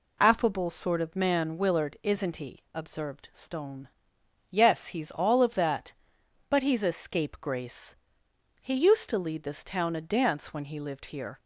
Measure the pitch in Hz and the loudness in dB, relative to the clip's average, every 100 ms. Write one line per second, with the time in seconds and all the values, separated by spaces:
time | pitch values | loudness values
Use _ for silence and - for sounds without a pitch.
0 | _ _ 214 226 226 190 175 - 185 170 | _ _ 4 6 2 0 -4 -2 -2 0
1 | 165 190 185 175 160 160 196 170 151 - | -2 0 0 2 0 0 2 2 0 -4
2 | 202 202 180 160 139 - _ 160 156 - | -2 -2 -2 -4 -10 -12 _ -10 -8 -6
3 | 151 139 - - - 165 143 135 135 _ | -6 -8 -16 -18 -10 -8 -8 -10 -14 _
4 | _ _ _ _ _ 190 226 - - 170 | _ _ _ _ _ 6 6 6 -4 -8
5 | 151 - 190 254 240 190 160 143 - _ | -8 -2 2 4 4 4 0 0 -6 _
6 | _ _ _ _ _ 285 262 247 196 - | _ _ _ _ _ 2 4 2 2 -2
7 | - 175 151 - 151 127 123 - - - | -4 -4 -4 -6 -6 -4 -6 -10 -14 -18
8 | _ _ _ _ _ _ - 262 349 427 | _ _ _ _ _ _ -4 4 6 6
9 | - 208 170 156 151 147 - 190 170 165 | 4 -2 -2 -4 -6 -8 -6 -2 0 -2
10 | 160 226 254 151 - 151 143 151 147 139 | -2 2 2 0 -6 -8 -8 -8 -8 -8
11 | - 143 110 - | -10 -8 -8 -10